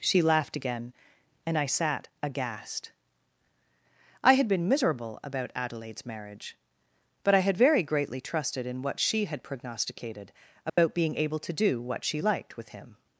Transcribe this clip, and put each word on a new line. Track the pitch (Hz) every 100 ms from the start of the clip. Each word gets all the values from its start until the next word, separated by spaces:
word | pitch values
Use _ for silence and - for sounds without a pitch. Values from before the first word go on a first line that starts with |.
She | - 185
laughed | 160 156 147
again, | 143 127 120 120 - _ _ _ _
and | - 160
I | 139
sat | - 160 135 - _
aghast. | 147 131 123 107 - - - _ _ _ _ _ _ _ _ _ _ _ _ _
I | -
had | 262 233
been | 185 170
miserable | 285 214 127 117 107
about | 139 131 123
Adelaide's | 127 123 113 113 107 117
marriage, | 110 104 104 - - _ _ _ _ _ _
but | -
I | 196
had | 185
very | 180 262 285
greatly | 147 151 143 131
trusted | - 160 143 135
in | 123 127
what | 135 -
she | - 220
had | 190 143
prognosticated | - 131 123 113 - - 117 104 101 _ - _
about | - - 165
being | - 160
able | 143 151 156
to | -
do | 151 214 120
what | 120 123
she | - 151
liked | 196 151 - -
with | 113
him. | 104 - 107 _